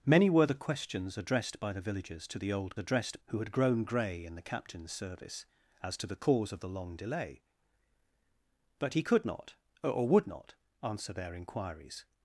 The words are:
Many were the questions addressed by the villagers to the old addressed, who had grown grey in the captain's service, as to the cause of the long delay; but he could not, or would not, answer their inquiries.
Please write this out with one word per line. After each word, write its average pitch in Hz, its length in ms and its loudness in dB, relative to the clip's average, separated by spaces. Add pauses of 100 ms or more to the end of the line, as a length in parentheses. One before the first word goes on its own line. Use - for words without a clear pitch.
Many 175 260 8
were 160 160 8
the 135 80 0
questions 95 600 -4
addressed 117 420 -2
by 104 140 -2
the 95 80 -4
villagers 92 460 -6
to - 120 -8
the 98 120 -2
old 98 260 -4
addressed, 110 480 -2
who 110 120 -4
had 104 140 -4
grown 127 320 2
grey 101 400 -2
in 85 100 -10
the 85 80 -10
captain's 87 480 -10
service, - 560 -10 (340)
as 92 180 -6
to - 80 -6
the - 100 -6
cause 120 340 2
of 92 80 -8
the 92 100 -8
long 90 280 -8
delay; 101 460 -8 (1400)
but 139 140 0
he 180 80 4
could - 220 4
not, - 300 -6 (280)
or 123 260 2
would 196 180 8
not, - 280 -12 (280)
answer 107 300 -4
their 90 220 -6
inquiries. 87 680 -8 (200)